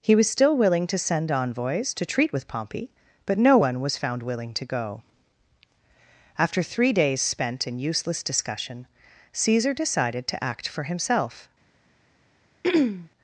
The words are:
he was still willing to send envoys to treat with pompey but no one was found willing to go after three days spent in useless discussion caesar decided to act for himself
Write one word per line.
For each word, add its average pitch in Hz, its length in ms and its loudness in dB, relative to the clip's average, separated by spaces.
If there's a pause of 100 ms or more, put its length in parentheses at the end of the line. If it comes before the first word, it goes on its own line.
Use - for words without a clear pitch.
he 214 140 6
was 214 140 4
still 285 280 4
willing 180 300 4
to 190 100 -2
send 160 340 -2
envoys 127 600 -2
to - 140 -4
treat - 260 2
with 135 140 -4
pompey 113 440 -8 (360)
but 196 100 0
no 247 220 8
one 127 240 2
was 139 160 -4
found 123 240 -4
willing 117 320 -6
to 127 120 -6
go 117 360 -6 (1400)
after 165 260 2
three 247 300 0
days 143 260 2
spent 127 480 -4
in 123 100 -6
useless 156 460 -4
discussion 123 640 -6 (460)
caesar 226 400 2
decided 127 540 -2
to - 140 -6
act - 280 -6
for 151 140 -6
himself 170 680 -4 (1700)